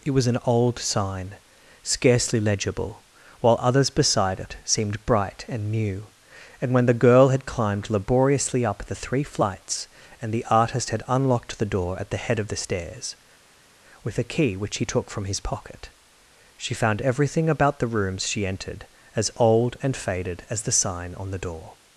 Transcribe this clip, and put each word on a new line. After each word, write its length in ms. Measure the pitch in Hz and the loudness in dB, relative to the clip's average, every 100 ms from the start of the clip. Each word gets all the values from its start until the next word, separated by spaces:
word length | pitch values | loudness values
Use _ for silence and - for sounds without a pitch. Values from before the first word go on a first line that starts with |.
It 80 | 151 | 2
was 140 | 135 | 2
an 140 | 120 120 | 2 0
old 340 | - 117 123 120 | 2 4 2 0
sign, 580 | - 113 98 95 92 101 _ - - - | -2 -2 -2 -4 -8 -14 _ -20 -20 -14
scarcely 560 | - - 131 120 - 117 | -6 2 4 4 2 0
legible, 640 | 104 101 98 92 92 - _ - - - | 2 0 -2 -4 -8 -10 _ -20 -20 2
while 180 | 117 113 | 4 4
others 320 | 123 131 131 | 4 4 2
beside 480 | - 139 - 95 95 | 2 2 2 0 -2
it 180 | - - | -8 -12
seemed 420 | - - 107 104 | -4 -2 -2 -4
bright 400 | - 110 95 - - | 0 0 0 -8 -10
and 220 | 120 107 | -6 -4
new, 380 | 113 107 95 110 _ _ - - - | -2 -2 -4 -10 _ _ -20 -20 -6
and 140 | 127 | 0
when 140 | 127 123 | 4 4
the 80 | |
girl 340 | 117 127 123 135 | 6 8 8 8
had 160 | 131 | 4
climbed 420 | - - 107 101 101 | -2 -2 0 0 0
laboriously 800 | 107 98 127 135 139 - 131 | -2 2 2 4 2 0 0
up 200 | 117 101 | 0 -4
the 100 | - | -8
three 260 | 98 - 131 | -10 -4 -4
flights 640 | 147 - 110 92 - - - - - - | -4 -2 -2 -2 -8 -10 -10 -18 -20 -10
and 140 | 113 | -4
the 120 | 110 - | -4 2
artist 400 | 113 113 127 - | 2 4 -2 -4
had 140 | 110 - | -6 -2
unlocked 520 | 127 135 120 - - | 0 2 0 -2 -6
the 80 | 104 | -2
door 340 | 104 87 90 | 0 -2 -4
at 120 | 98 | -6
the 60 | 107 | -6
head 220 | - 113 | -2 -2
of 80 | 101 | -2
the 80 | 98 | -6
stairs, 600 | - 95 82 117 - - _ - _ _ _ _ - - | -4 -6 -6 -12 -12 -14 _ -20 _ _ _ _ -20 -12
with 140 | 117 113 | -6 -4
a 60 | |
key 320 | 117 - 139 95 | -4 0 0 0
which 220 | 104 - | -6 -4
he 80 | 120 | -2
took 240 | 127 - | -2 -4
from 160 | - 98 | -8 -6
his 160 | 98 | -6
pocket, 480 | - - - - - _ _ _ _ _ - - | -6 -8 -10 -20 -20 _ _ _ _ _ -20 -14
she 180 | - | -8
found 280 | 117 113 107 | 0 0 2
everything 480 | 131 123 143 - 160 | 0 0 0 0 0
about 300 | 147 143 - | 2 2 2
the 80 | 120 | -2
rooms 380 | 113 95 95 - | 0 -2 -4 -4
she 200 | 110 95 | -2 -4
entered 400 | 95 - - - _ - - | -4 -8 -12 -16 _ -8 -4
as 140 | 104 - | -4 2
old 400 | 117 113 123 - | 4 6 2 -2
and 160 | 135 131 | -4 -4
faded 460 | - 92 92 87 - | -4 -4 -6 -8 -8
as 140 | 104 | -6
the 100 | - | -2
sign 420 | - 104 87 87 - | -2 -2 -4 -8 -10
on 140 | 95 | -8
the 80 | 95 | -6
door. 400 | 92 80 92 - _ | -6 -10 -14 -20 _